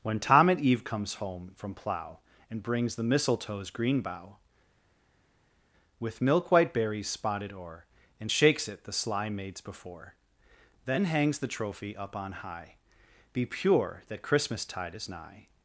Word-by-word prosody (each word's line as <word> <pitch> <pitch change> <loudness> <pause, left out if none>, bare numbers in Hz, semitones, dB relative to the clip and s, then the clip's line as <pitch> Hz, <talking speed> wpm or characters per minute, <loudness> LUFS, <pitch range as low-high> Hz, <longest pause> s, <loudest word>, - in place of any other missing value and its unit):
When 110 0 -2
Tom 135 - +8
at 185 - +4
eve 125 -4 +3
comes 105 -4 -5
home 90 -3 -9
from 100 -1 -10
plough, - - -7 0.3
And 110 -2 -8
brings 120 +1 -1
the 115 - -5
mistletoe's 115 -7 0
green 125 +7 0
bough, 90 0 -10 1.6
With 115 0 -7
milk 170 +7 +3
white 170 -2 +7
berries 105 -3 -2
spotted 105 -1 -3
o'er, 85 -3 -15 0.3
And 110 0 -2
shakes 150 -5 +5
it 100 - -13
the - - -13
sly 105 -1 -1
maids 95 -3 -8
before, 90 -3 -15 0.7
Then 130 +10 +1
hangs 150 -3 +2
the 135 - -4
trophy 105 -2 -7
up 100 +1 -10
on 95 -1 -7
high, 85 -2 -12 0.6
Be 125 - -1
pure - - +1
that - - -10
Christmas 145 -6 +1
tide - - -8
is - - -8
nigh. - - -15
110 Hz, 155 wpm, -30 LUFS, 100-130 Hz, 1.6 s, Tom